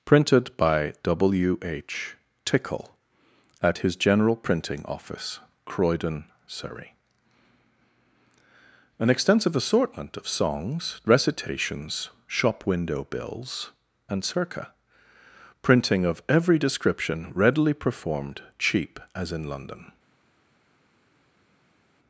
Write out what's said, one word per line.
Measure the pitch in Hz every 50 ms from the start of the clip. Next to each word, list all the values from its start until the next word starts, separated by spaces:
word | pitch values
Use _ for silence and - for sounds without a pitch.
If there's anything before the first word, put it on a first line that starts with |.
| _
Printed | - 147 147 151 - 135 123 127 - -
by | - 85 80 78 76 76 76 - _ -
W | 87 85 82 95 98 98 92 90 90 90 -
H | - 87 80 - - - - - - - - _ _ _ _ _ _
TICKLE, | - - 131 - - - - - - _ _ _ _ _ _ _ _ _ _ _ _ _ _
at | - 87 85
his | - - 95 85
General | - - 98 101 104 107 113 117
Printing | 113 - - 92 80 - - 76 73 -
Office, | - - - - - - - - - - - - _ _ _ _
Croydon, | - - - 92 85 85 80 - 82 78 76 76 _ _ _ _
Surrey. | - - - - - 60 - - - _ _ _ _ _ _ _ _ _ _ _ _ _ _ _ _ _ _ _ _ _ _ _ _ _ _ _ _ _ _ _ _ _ _ _ _ _ _ _ _ _ -
An | 110 120
extensive | 127 - - - 208 226 - - 165
assortment | 135 - - - 233 269 - - - 73 - -
of | - -
Songs, | - - - 101 80 73 73 80 107 151 170 - - - - _
Recitations, | 107 113 135 - 92 - - - - 71 65 - - 82 73 73 - - - - - _ _ _
Shop | - - - - 117 107 - -
Window | 101 92 87 87 82 78 69 71
Bills, | _ - 62 60 - - - 127 127 - - - - _ _ _ _ _ _ _ -
and | 101 95 92
circa. | - - 175 180 175 - - - - _ _ _ _ _ _ _ _ _ _ _ - - - - - _ _
Printing | - - 127 123 - - 110 95 90
of | 87 82 - _
every | - 139 165 170 180 170 156
description | 139 139 - - - 101 87 - - - 78 82 82 87 -
readily | 87 101 117 135 156 151 156 143
performed | - - 135 117 - - - 76 71 69 - 71 - - - _
cheap | - - - - 98 76 - _ - - _ _
as | 95 90 80
in | 85 80 78
London. | 71 69 69 65 - - - - - _ _ _ _ _ _ _ _ _ _ _ _ _ _ _ _ _ _ _ _ _ _ _ _ _ _ _ _ _ _ _ _ _ _ _ _ _ _ _ _ _ _ _